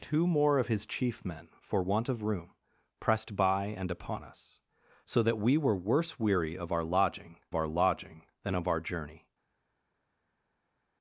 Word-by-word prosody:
Two 155 +3 +1
more 150 -4 +4
of 125 - +2
his 110 -3 +1
chief 125 -4 -2
men, 80 -4 -8
for 95 - 0
want 105 +7 0
of 120 -4 -2
room, 100 -5 -3 0.4
pressed 110 -1 0
by 95 0 +3
and 95 -3 -5
upon 85 - -6
us; - - -12 0.5
so 120 - +3
that 115 0 +2
we 120 +7 +4
were 135 -9 +3
worse 140 - 0
weary 95 -7 +1
of 85 -1 -7
our 85 -1 +1
lodging 85 -1 0 0.2
our 80 -1 +1
lodging 80 -1 0 0.2
than 95 -2 -1
of 90 -1 -2
our 85 -2 +2
journey." 80 -1 -7
100 Hz, 165 wpm, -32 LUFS, 85-115 Hz, 0.5 s, more